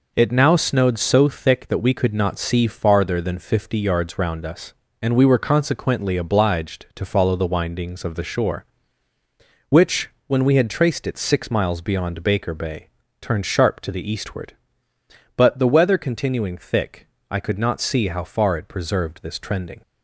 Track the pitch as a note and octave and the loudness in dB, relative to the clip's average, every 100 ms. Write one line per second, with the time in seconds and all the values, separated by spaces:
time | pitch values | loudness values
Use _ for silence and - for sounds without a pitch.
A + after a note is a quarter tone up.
0 | _ - A#2 B2 C#3 E3+ - C3+ B2+ A2+ | _ 0 2 4 4 4 2 2 2 0
1 | - C3 C#3+ - - B2+ - F2+ A#2 C3 | 2 4 4 2 0 0 0 -2 0 0
2 | A#2+ G#2 G2+ - - B2 A#2 - G#2+ G2+ | -2 0 -2 -2 -2 0 0 0 4 4
3 | F#2 F2 E2+ F2 - G#2+ - A2 G2+ F2 | 4 -2 -2 -6 -2 -4 -2 -4 0 0
4 | E2+ - E2+ D#2+ D#2+ - - _ _ _ | -2 -4 -4 -4 -8 -12 -16 _ _ _
5 | A#2 A#2+ C3+ B2 - D3 C#3+ C3+ - B2 | 0 4 4 4 2 0 0 -4 -2 0
6 | G2 F2+ E2+ G2+ G#2+ E2+ D#2+ - - - | 0 -2 2 2 2 0 -4 -14 -20 -10
7 | F#2+ G2+ F#2 F2+ F2+ F2 E2+ E2+ F2 F2+ | -2 2 2 2 0 -2 -4 -6 -8 -8
8 | F2 E2 D#2+ - G#2 - _ _ _ _ | -8 -8 -8 -4 -4 -4 _ _ _ _
9 | _ _ _ _ _ _ _ D3 F3+ - | _ _ _ _ _ _ _ 4 4 -2
10 | - _ _ C3 C3 C3+ A#2 - E3+ - | -8 _ _ 0 4 2 2 0 0 0
11 | F#2+ - - C#3+ - A2 F#2 E2+ F#2+ F#2+ | -8 -8 -2 -2 0 0 0 -2 -2 -2
12 | F2 E2+ F#2 G2+ - D#2+ D#2+ D#2 _ _ | -2 -2 0 0 -2 -6 -8 -8 _ _
13 | _ _ - G#2+ F#2+ - B2+ - - F2+ | _ _ -4 -4 0 2 2 2 -8 -8
14 | F#2+ A2 - - - _ _ _ _ _ | -6 -6 -8 -12 -14 _ _ _ _ _
15 | _ - _ - B2+ C3 B2+ D3 F3+ F#3+ | _ -20 _ 2 2 4 4 4 4 0
16 | C#3 A#2 C3+ B2+ G2 F2 - G#2+ - - | -2 -4 -4 -2 -4 -8 -2 -2 -2 -14
17 | _ _ _ G2 - G2 A#2+ - - C3 | _ _ _ -6 -4 -2 -2 -2 -2 -2
18 | G2 F2 F2 - G#2 F2 - F#2+ E2+ G2 | -2 -4 -6 0 0 0 -6 -8 -4 -2
19 | E2 D#2+ D#2+ - - G2 F2 - _ _ | -2 -6 -12 -12 -6 -6 -6 -14 _ _